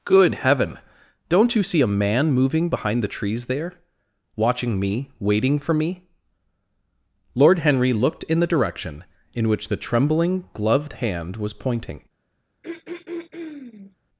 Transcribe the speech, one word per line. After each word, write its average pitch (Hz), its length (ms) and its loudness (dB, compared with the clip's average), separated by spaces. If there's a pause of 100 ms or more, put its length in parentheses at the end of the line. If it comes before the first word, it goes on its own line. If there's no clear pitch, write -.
Good 185 300 6
heaven! 123 440 0 (500)
don't 208 260 4
you 208 80 2
see - 160 0
a 123 80 4
man 104 460 2
moving 135 360 2
behind 120 320 -2
the 123 60 -2
trees 113 380 -6
there, 156 300 -6 (600)
watching 117 440 0
me, 101 380 -2
waiting 110 420 0
for 160 140 -2
me?" 160 360 -2 (1200)
Lord 165 260 6
Henry 131 340 2
looked 117 320 0
in 160 160 0
the 170 60 2
direction 90 580 -2 (280)
in 113 140 0
which 107 220 0
the 101 80 0
trembling 160 760 0
gloved 123 400 0
hand 92 440 -4
was 104 160 -4
pointing. 113 500 -6 (2250)